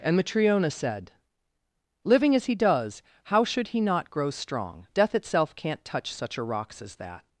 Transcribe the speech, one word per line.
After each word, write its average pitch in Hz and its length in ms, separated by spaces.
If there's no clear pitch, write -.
And 165 140
Matryona 202 540
said: 104 400
"Living 269 320
as 247 100
he 247 100
does, 143 480
how 214 180
should 233 260
he 233 100
not 196 300
grow 143 220
strong? 95 640
Death 208 200
itself 170 420
can't - 300
touch - 280
such - 240
a 127 60
rocks 110 380
as 107 140
that." 90 280